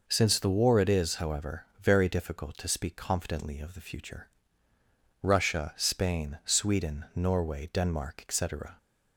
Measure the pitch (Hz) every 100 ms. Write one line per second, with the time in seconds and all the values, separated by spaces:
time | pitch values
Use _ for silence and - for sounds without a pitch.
0 | _ - 110 - 101 95 123 113 95 98
1 | 82 - 80 76 73 - - _ - 98
2 | 90 90 - 85 73 - 92 - 85 -
3 | - 92 - 80 76 71 87 90 - 80
4 | - - - _ _ _ _ _ _ _
5 | _ _ 92 98 - 82 76 - - -
6 | 95 87 76 71 - - 104 101 82 73
7 | - - 92 92 82 71 76 95 90 80
8 | 67 - - - 87 73 - - _ _
9 | _